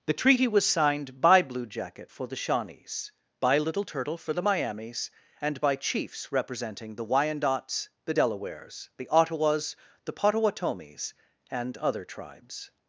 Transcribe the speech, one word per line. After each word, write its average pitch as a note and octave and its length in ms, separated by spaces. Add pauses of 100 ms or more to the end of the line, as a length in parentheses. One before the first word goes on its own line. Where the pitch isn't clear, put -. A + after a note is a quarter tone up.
The D#3 60
treaty B3+ 340
was G3+ 180
signed D3 560
by F3+ 220
Blue B2 240
Jacket G#2 440
for - 160
the B2 100
Shawnees, - 760 (300)
by C3 160
Little D#3 260
Turtle D3 320
for D#3+ 160
the E3 100
Miamis, A#2+ 680 (320)
and D3 180
by C#3 160
chiefs - 560
representing A#2 640
the A2+ 100
Wyandots, C#3 840 (160)
the D#3+ 80
Delawares, G2+ 880
the B2+ 120
Ottawas, D#3 680 (280)
the D3 80
Potawatomis, F3+ 1000 (360)
and B2 280
other A2+ 260
tribes. - 680 (180)